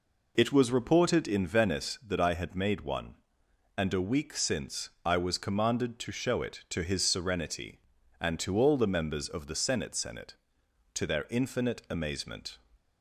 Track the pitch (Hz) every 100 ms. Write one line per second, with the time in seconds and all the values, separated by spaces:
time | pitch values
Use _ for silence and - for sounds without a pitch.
0 | _ _ _ - 120 139 120 127 117 165
1 | 175 170 - 101 90 113 107 71 - -
2 | 104 90 87 85 85 90 101 98 71 65
3 | 58 - _ _ _ _ _ - 95 95
4 | 92 135 151 - - 85 67 - - _
5 | 85 87 90 87 - 101 110 120 123 117
6 | - - - 104 60 - - - 80 92
7 | - 95 90 90 76 - 53 - _ _
8 | _ _ 85 82 - 95 139 143 107 90
9 | 78 73 71 87 73 80 - 123 73 -
10 | - 57 - - _ _ _ _ _ -
11 | 85 78 - 117 131 - 123 110 _ 85
12 | 76 69 - 53 - - _ _ _ _